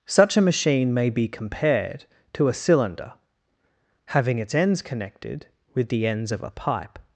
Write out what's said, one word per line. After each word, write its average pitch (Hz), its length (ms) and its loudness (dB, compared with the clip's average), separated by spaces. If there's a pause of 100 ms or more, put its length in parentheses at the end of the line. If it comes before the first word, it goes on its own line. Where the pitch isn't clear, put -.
Such 202 320 4
a 214 40 6
machine 139 520 2
may 123 160 2
be 117 180 0
compared 110 760 -2 (280)
to 147 140 2
a 123 60 0
cylinder 120 600 0 (1000)
having 123 280 0
its 107 140 -6
ends 180 280 2
connected - 640 -10 (280)
with 123 140 -2
the 110 180 0
ends 110 280 -2
of 101 100 -6
a - 80 -12
pipe. - 480 -6 (160)